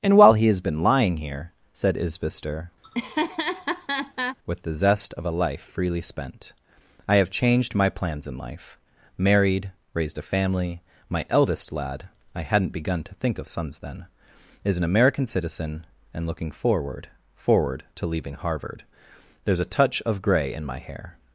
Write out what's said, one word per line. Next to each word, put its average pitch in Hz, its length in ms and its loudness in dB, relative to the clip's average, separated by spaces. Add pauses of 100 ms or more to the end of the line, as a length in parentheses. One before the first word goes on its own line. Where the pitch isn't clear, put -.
"And 98 140 6
while 107 160 12
he 110 140 4
has 98 140 4
been 80 200 -2
lying 101 360 4
here," 73 360 -8 (200)
said 95 240 0
Isbister, 80 720 -6 (1800)
with - 160 -6
the 82 100 -4
zest 98 400 2
of 82 140 -8
a 85 100 -4
life 78 240 -2
freely 90 400 -4
spent, - 520 -12 (540)
"I 104 100 6
have 95 120 4
changed 123 460 0
my 101 120 4
plans 80 380 -4
in 67 100 -8
life; 65 440 -12 (360)
married, 95 560 2 (220)
raised 80 240 -2
a 76 60 -8
family, 92 580 -2 (260)
my 82 220 -2
eldest 131 420 2
lad 69 380 -6 (240)
I 90 80 -6
hadn't 95 320 0
begun 85 300 -4
to - 100 -14
think - 240 -2
of 73 100 -8
sons 80 300 -6
then 85 300 -12 (560)
is 92 160 0
an 87 40 2
American 117 440 4
citizen, 80 580 -4 (300)
and 85 100 -4
looking 82 240 -4
forward 78 600 -2 (260)
forward 73 480 0 (100)
to - 140 -4
leaving 80 260 -4
Harvard. 78 500 -6 (600)
There's 92 160 2
a - 160 -2
touch 135 260 2
of 101 220 -4
grey 76 320 2
in 78 100 -6
my 65 140 -6
hair. - 400 -14 (160)